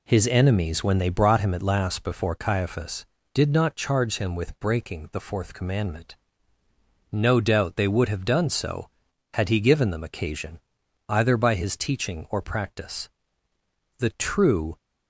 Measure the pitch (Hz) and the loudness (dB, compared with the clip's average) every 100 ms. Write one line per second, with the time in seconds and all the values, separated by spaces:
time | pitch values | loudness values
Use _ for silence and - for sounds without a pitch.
0 | - 117 117 123 135 104 80 - 101 95 | 4 2 4 4 6 4 0 -2 0 2
1 | 90 87 104 110 98 90 98 98 92 - | 0 2 4 4 2 -2 0 0 0 -4
2 | - - 90 82 - 98 87 - 80 - | -6 -4 -4 -2 -2 -2 -2 -6 -10 -12
3 | - _ _ - 147 151 160 - - 139 | -14 _ _ 0 2 2 0 -4 -2 0
4 | 120 - 95 87 82 - 104 117 - 82 | 0 -2 -4 -4 -6 -4 -2 -2 -4 -12
5 | 76 98 - 101 85 - 90 98 104 78 | -8 -10 -6 -6 -6 -8 -4 -2 -4 -6
6 | - - _ _ _ _ _ _ _ _ | -16 -20 _ _ _ _ _ _ _ _
7 | _ 107 117 123 107 107 90 - 101 107 | _ 0 2 4 4 2 2 0 0 2
8 | 120 104 95 139 151 - 85 87 - _ | 0 -2 0 0 0 -2 -6 -8 -12 _
9 | _ _ _ - 98 110 110 151 113 82 | _ _ _ -4 2 2 4 4 2 -2
10 | 80 - 82 76 78 82 _ _ _ _ | -10 -8 -6 -6 -10 -14 _ _ _ _
11 | - 104 117 120 117 104 98 - - 135 | -2 0 2 2 2 0 -2 -4 -4 -4
12 | - 85 - 104 - 110 101 - - - | -4 -8 -4 -6 -4 -6 -6 -10 -12 -12
13 | - _ _ _ _ _ _ _ _ _ | -14 _ _ _ _ _ _ _ _ _
14 | 117 - - - 185 92 80 - _ _ | -4 -2 -4 4 4 4 -2 -10 _ _